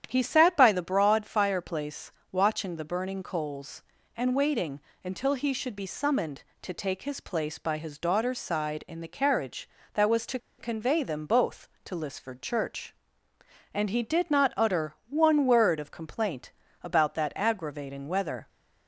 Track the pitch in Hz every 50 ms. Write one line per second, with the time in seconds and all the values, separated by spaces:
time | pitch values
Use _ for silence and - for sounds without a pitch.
0 | - - - 254 247 - - 311 330 359 - - 269 220 196 185 170 - 185 196
1 | 202 208 214 220 208 - - 214 202 202 196 180 170 - 175 156 147 147 - -
2 | - - _ _ _ _ - 185 196 214 220 - - 190 175 156 151 156 175 180
3 | 185 190 190 190 185 - - 170 156 147 143 139 135 - - - _ _ _ _
4 | _ _ _ - 247 254 254 269 285 302 294 233 175 151 139 147 _ _ _ _
5 | - 185 190 - - 269 285 254 285 285 262 - - 254 202 196 196 180 - -
6 | - 285 285 233 170 156 139 - - _ _ _ - - - - - 196 190 -
7 | - 277 269 - _ - - 165 156 151 - - _ 165 151 156 160 156 147 -
8 | - 170 185 214 226 247 254 - - - 175 156 151 151 151 151 - - 165 165
9 | 165 160 - - 269 285 262 180 139 127 - - - _ _ _ - _ _ -
10 | 208 214 226 226 - - - 240 _ _ _ _ - 240 226 220 208 247 302 339
11 | 262 175 156 151 156 147 214 254 202 123 - - - _ _ _ _ - 185 170
12 | 156 139 - - _ 135 127 127 - - 240 233 180 - - - - - _ _
13 | _ _ _ _ _ _ _ _ _ _ - - _ _ - 202 214 190 196 240
14 | 233 - 302 339 349 - 294 285 277 254 - - 226 214 190 165 156 151 - _
15 | _ _ 262 311 320 311 311 294 277 254 254 233 226 190 - 151 147 - - -
16 | 165 160 - - 220 196 147 123 - - _ _ _ _ _ _ - 165 165 165
17 | 156 151 _ 165 156 151 - - 196 226 226 185 170 151 143 151 143 139 139 139
18 | 139 147 175 196 190 160 131 113 - _ _ _ _ _ _ _ _